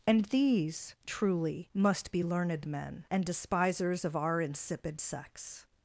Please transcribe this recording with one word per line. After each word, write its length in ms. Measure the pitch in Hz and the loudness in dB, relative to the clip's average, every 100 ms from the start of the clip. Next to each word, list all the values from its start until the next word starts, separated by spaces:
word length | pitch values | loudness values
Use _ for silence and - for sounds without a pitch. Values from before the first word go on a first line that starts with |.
| - | 4
And 180 | 220 | 4
these, 680 | 208 262 277 226 156 160 - - | 4 2 4 4 2 -4 -12 -14
truly, 640 | - - 202 175 160 156 - | -12 -2 0 2 0 -4 -6
must 380 | 196 202 190 - | 2 4 2 -2
be 120 | 180 | -2
learned 440 | 170 175 175 160 147 | 0 0 0 -2 -4
men, 400 | 143 143 139 - | -6 -6 -10 -2
and 140 | 190 | 0
despisers 800 | 175 170 - 180 185 180 180 180 | 0 -2 0 2 2 2 0 0
of 120 | 170 156 | -2 0
our 260 | 156 165 | 0 0
insipid 580 | 156 143 - 160 160 151 | -2 -4 -4 -4 -6 -6
sex! 640 | - 135 - - - - - _ | -6 -8 -10 -14 -12 -14 -18 _